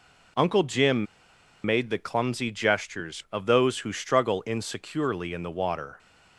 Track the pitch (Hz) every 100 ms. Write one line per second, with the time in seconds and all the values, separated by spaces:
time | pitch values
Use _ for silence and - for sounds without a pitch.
0 | _ _ _ - 170 202 147 120 139 127
1 | 104 _ _ _ _ _ 107 113 120 107
2 | - 117 123 120 120 101 110 104 - 101
3 | 82 80 - 107 98 123 127 - 110 95
4 | - 131 113 95 - 113 - 98 - 151
5 | 143 92 87 87 85 85 92 82 71 -
6 | _ _ _